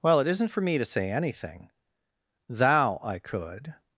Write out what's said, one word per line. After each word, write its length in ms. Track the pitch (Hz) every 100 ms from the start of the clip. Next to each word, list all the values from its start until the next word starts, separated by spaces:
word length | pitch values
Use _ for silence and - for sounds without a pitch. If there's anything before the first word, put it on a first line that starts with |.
Well, 180 | 165 156
it 80 | 143
isn't 220 | 185 226
for 140 | -
me 160 | 185 151
to 80 |
say 260 | 117 104 95
anything, 600 | 117 165 - 85 82 - _ _ _ _ _ _ _ -
thou 520 | 113 131 151 127 92
I 160 | 110 92
could.' 560 | - 101 82 95 156 - _